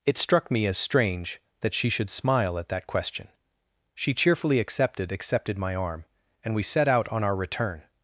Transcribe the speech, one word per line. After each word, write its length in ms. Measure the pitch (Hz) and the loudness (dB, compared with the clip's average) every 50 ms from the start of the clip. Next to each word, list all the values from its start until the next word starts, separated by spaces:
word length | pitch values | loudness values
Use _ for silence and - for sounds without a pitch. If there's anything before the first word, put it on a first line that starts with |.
| _ | _
It 120 | - 135 | 2 2
struck 320 | - - - 180 170 - - | 2 4 4 4 4 4 2
me 160 | 127 113 107 | 0 2 2
as 120 | 101 95 | 2 2
strange 600 | - - - - 135 117 98 90 90 87 - - - _ _ _ _ | 0 -2 2 2 2 2 2 -2 -4 -6 -10 -10 -12 _ _ _ _
that 140 | - 113 - | -4 -2 -2
she 160 | - - 120 | 0 0 0
should 200 | - - 107 95 | 0 0 -2 0
smile 480 | - - - 127 135 127 104 90 87 | -2 0 2 2 2 2 2 0 -2
at 120 | 87 85 - | -4 -6 -4
that 180 | 92 92 - | -6 -6 -6
question; 400 | - - 92 87 - - - - - _ _ _ _ _ _ _ _ _ _ _ _ _ | -4 -4 -4 -4 -4 -8 -10 -14 -14 _ _ _ _ _ _ _ _ _ _ _ _ _
she 200 | - - 147 131 | -6 -4 -2 0
cheerfully 440 | - - 175 170 - - 156 139 | 2 2 2 2 2 2 2 2
accepted 540 | 120 107 - - - 135 - - - 95 87 | 2 2 0 0 0 0 0 0 -6 -6 -6
accepted 460 | 95 98 - - - 117 - - 101 | -4 -4 -2 0 0 -2 -2 -2 -4
my 180 | 101 95 92 92 | -4 -4 -4 -2
arm 300 | 95 92 87 80 80 82 _ _ _ _ _ _ _ | -2 -4 -4 -6 -8 -12 _ _ _ _ _ _ _
and 140 | - 117 110 | -6 -4 -2
we 80 | 107 95 | 0 0
set 240 | - - 156 147 | 0 2 2 4
out 220 | 139 127 120 107 - | 4 4 2 2 0
on 120 | 113 110 | -2 0
our 140 | 107 101 98 | 0 0 0
return. 480 | 95 95 92 - - 117 101 87 82 - _ _ _ | 0 -2 -4 -2 -4 -2 -4 -4 -8 -14 _ _ _